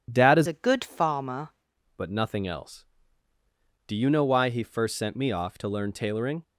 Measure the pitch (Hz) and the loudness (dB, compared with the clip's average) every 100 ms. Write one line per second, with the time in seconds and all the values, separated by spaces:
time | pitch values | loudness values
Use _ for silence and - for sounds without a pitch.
0 | - 120 127 156 160 156 247 262 - - | -2 4 6 6 4 0 0 0 -2 -2
1 | 160 143 135 127 151 _ _ _ _ - | 0 0 -6 -8 -10 _ _ _ _ -10
2 | 85 104 110 104 95 76 - - _ _ | -6 -4 -2 -4 -4 -8 -12 -20 _ _
3 | _ _ _ _ _ _ _ _ - 107 | _ _ _ _ _ _ _ _ -8 -2
4 | 131 151 139 131 127 120 110 - 113 - | 2 2 4 2 2 -2 -6 -2 -2 -2
5 | 107 107 135 92 87 - 104 101 101 - | -6 -2 -2 -2 -6 -6 -6 -4 -6 -4
6 | 107 107 123 160 - | -4 -4 -4 -6 -10